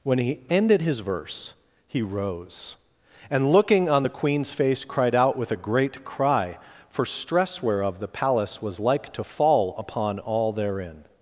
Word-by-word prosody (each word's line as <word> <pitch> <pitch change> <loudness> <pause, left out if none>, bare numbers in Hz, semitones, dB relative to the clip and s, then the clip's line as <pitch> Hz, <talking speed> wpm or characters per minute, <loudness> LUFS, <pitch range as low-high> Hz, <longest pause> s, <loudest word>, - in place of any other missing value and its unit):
When 130 -2 +2
he 125 +2 -1
ended 200 +2 +5
his 155 -6 -1
verse 95 -4 -6 0.3
he - - -3
rose 95 -4 -7 0.5
and 135 +2 +2
looking 200 -2 +6
on 140 -2 +4
the 130 - 0
Queen's 145 -2 -1
face, 135 -2 0
cried 125 -3 0
out 125 +2 +5
with 115 -3 -5
a 110 - -1
great 130 +4 -1
cry, 130 -11 0 0.3
for - - -1
stress 180 +1 -1
whereof 100 -5 -1
the 105 - -6
palace 115 -1 -1
was 105 -4 -7
like 130 +6 0
to - - -6
fall 150 -12 +2
upon 105 -2 -4
all 110 +1 -1
therein. 95 -7 -5
125 Hz, 165 wpm, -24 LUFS, 100-140 Hz, 0.5 s, looking